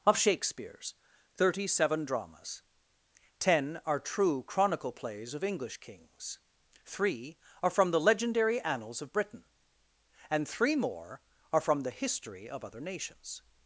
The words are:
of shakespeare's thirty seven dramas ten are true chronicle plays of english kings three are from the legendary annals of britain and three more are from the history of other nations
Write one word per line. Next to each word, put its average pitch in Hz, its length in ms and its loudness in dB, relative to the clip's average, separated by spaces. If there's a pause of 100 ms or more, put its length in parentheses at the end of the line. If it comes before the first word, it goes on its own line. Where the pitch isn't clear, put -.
of - 140 6
shakespeare's - 760 -2 (400)
thirty 185 320 2
seven 156 380 2
dramas 104 560 -6 (760)
ten 160 480 2
are 147 140 0
true 151 440 0
chronicle 180 500 0
plays 117 400 -8
of 147 100 -6
english 165 340 -6
kings - 640 -16 (460)
three 156 540 -4 (240)
are 175 80 4
from 180 220 4
the 160 80 4
legendary 226 600 4
annals 120 400 -4
of 143 100 -10
britain - 340 -2 (840)
and 151 180 0
three 294 300 0
more 101 460 -4 (280)
are 160 120 6
from 147 180 2
the 127 100 -4
history 110 560 -6
of 131 160 -10
other 110 180 -12
nations - 600 -10 (240)